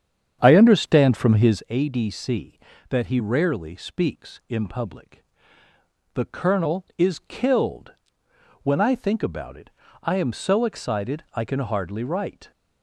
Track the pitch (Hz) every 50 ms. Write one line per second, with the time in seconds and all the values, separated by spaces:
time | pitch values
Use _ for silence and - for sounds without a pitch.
0 | _ _ _ _ _ _ _ _ - 123 156 185 233 233 214 - - _ - 151
1 | 139 135 120 - - 120 110 104 117 117 107 - - _ 113 127 147 147 123 123
2 | 113 107 - - - - 123 98 69 - _ _ _ - - _ _ _ - 123
3 | 117 - 131 123 110 104 117 147 180 175 139 92 80 78 87 - - - _ -
4 | 180 139 - _ - - - - _ _ 123 107 - - - 127 117 95 - -
5 | - _ - _ _ _ _ _ _ _ _ _ _ _ _ _ _ _ _ _
6 | _ _ _ 139 120 _ - - - 180 202 190 170 147 165 190 - _ _ -
7 | 170 190 165 - _ _ - - - 269 262 220 139 92 - - - - _ _
8 | _ _ _ _ _ _ _ _ _ _ _ _ _ 135 139 156 202 247 262 -
9 | - 202 220 214 - - 78 85 69 64 65 71 - - _ _ _ _ _ -
10 | - 160 185 190 165 123 107 - - - 190 220 240 220 - - - - 110 104
11 | 101 113 143 151 _ _ - 120 117 - 139 139 131 101 110 101 95 87 101 107
12 | 120 131 165 196 202 117 _ _ - - _ _ _ _ _ _